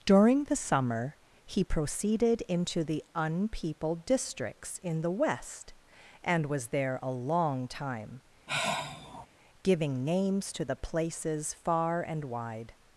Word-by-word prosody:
During 225 +8 +9
the 295 +1 +1
summer 125 - +1 0.3
he 195 - +1
proceeded 215 - +2
into 175 -1 0
the 155 -1 -3
unpeopled 165 -1 -2
districts 265 -3 -1
in 165 -4 -2
the 170 +1 0
west, 300 - -2 0.5
and 170 -4 +3
was 145 -5 -2
there 130 -2 0
a 130 0 -3
long 135 0 0
time, 125 -3 -7 1.4
giving 155 -9 +2
names 195 +4 +1
to 160 - -3
the 135 - -2
places 160 -1 -2
far 170 0 +1
and 155 -2 -5
wide. 115 -2 -8
160 Hz, 120 wpm, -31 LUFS, 135-180 Hz, 1.4 s, During